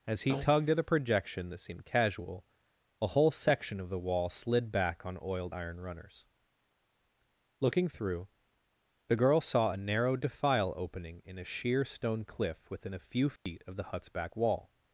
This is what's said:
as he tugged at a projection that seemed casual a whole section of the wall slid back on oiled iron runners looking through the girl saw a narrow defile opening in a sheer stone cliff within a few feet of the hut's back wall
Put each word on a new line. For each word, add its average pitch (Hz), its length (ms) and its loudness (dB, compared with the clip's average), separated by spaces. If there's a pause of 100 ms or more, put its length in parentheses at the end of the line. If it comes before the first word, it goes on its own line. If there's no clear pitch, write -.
as 110 160 -2
he 139 160 2
tugged 147 300 4
at 160 100 2
a 165 40 -2
projection 110 640 0
that 87 100 -8
seemed - 260 -12
casual 92 600 0 (560)
a 107 60 2
whole 151 240 4
section - 480 0
of 90 100 -8
the 92 100 -2
wall 90 300 0
slid 117 420 0
back 92 340 0
on 92 160 -6
oiled 90 340 -4
iron 87 260 -6
runners 87 460 -12 (1300)
looking 170 280 2
through 95 400 -4 (800)
the 117 80 4
girl 135 240 6
saw 113 320 2
a 98 60 -4
narrow 110 380 2
defile 127 600 2
opening 87 480 -8
in 92 140 -12
a 90 60 -8
sheer 127 400 0
stone 113 400 -2
cliff - 460 -4
within 98 240 -8
a 90 60 -8
few 131 280 0
feet - 380 -8
of 92 100 -10
the 98 80 -6
hut's - 240 -8
back 85 280 -6
wall 107 360 0 (220)